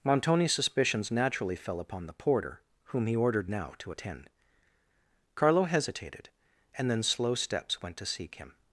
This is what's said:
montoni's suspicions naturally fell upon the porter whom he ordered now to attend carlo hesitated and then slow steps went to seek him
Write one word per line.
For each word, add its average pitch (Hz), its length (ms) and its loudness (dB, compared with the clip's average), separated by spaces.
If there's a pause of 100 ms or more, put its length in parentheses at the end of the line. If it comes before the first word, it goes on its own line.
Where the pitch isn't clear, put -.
montoni's 160 480 4
suspicions 127 600 0
naturally 117 440 0
fell 87 240 -6
upon 87 280 -8
the 80 60 -14
porter - 480 0 (240)
whom 120 200 -2
he 113 100 0
ordered 110 360 0
now 95 300 -6
to - 120 -10
attend 80 400 -10 (1040)
carlo 160 300 6
hesitated - 640 -2 (480)
and 127 140 0
then 113 140 2
slow 120 320 2
steps - 440 -4
went 87 180 -8
to 98 80 -8
seek - 300 -6
him - 180 -16 (180)